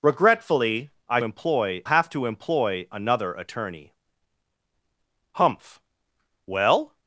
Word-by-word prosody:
"Regretfully 150 - +3 0.2
I 120 - +2
employ 110 - -2
have 165 +2 +4
to 145 -6 -4
employ 105 - -2
another 105 -2 -1
attorney." 90 -11 -10 1.4
"Humph! - - 0 0.7
Well?" 195 - +2
120 Hz, 85 wpm, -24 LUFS, 100-160 Hz, 1.4 s, have